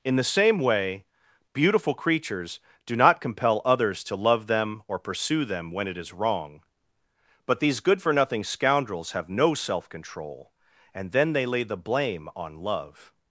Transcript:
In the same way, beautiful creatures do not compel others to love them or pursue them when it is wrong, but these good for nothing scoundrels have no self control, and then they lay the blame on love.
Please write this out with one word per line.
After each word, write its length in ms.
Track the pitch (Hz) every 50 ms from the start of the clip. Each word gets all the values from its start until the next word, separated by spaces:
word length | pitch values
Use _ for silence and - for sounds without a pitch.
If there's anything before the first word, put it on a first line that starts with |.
| _
In 120 | 135 131
the 80 | 131 123
same 360 | - - 196 208 220 226 185
way, 460 | 135 123 110 101 95 95 95 101 - _ _ _ _ _ _ _ _ _ _
beautiful 400 | 135 151 190 208 208 - 160 131
creatures 640 | - - 165 165 160 - - 107 90 87 85 - - _ _ _ _ _
do 100 | - 117
not 260 | 113 127 165 170 -
compel 400 | - 127 107 - 123 117 110 104 -
others 400 | 127 131 123 117 104 92 - -
to 100 | - 104
love 320 | 95 104 113 120 113 107
them 340 | 107 113 110 110 107 107 110 _
or 100 | - 98
pursue 480 | 90 _ 101 92 - - - 156 160 143
them 260 | 107 95 87 85 82
when 160 | 85 95 101
it 100 | 95 90
is 160 | 87 85 - 90
wrong, 480 | 90 104 113 104 87 78 73 73 73 _ _ _ _ _ _ _ _ _ _ _ _ _ _ _ _ _
but 140 | - 123 -
these 200 | 151 151 135 117
good 200 | _ 180 202 185
for 100 | - 165
nothing 320 | 147 143 135 - 123 107 98
scoundrels 680 | - - - - 135 143 143 135 107 98 85 82 -
have 180 | - 92 80 82
no 240 | 92 110 147 170 151
self 340 | - - - 98 87 - _
control, 600 | - 82 78 - - 85 76 76 67 65 - _ _ _ _ _ _ _ _ _ _
and 180 | 95 98 90
then 220 | 87 131 147 165 151
they 120 | 139 127
lay 180 | 123 123 123 120
the 140 | 104 107
blame 520 | 90 82 107 120 139 143 123 95 82 78 78 -
on 220 | 92 85 78 78
love. 540 | 78 87 104 104 82 71 71 71 - - - _ _ _ _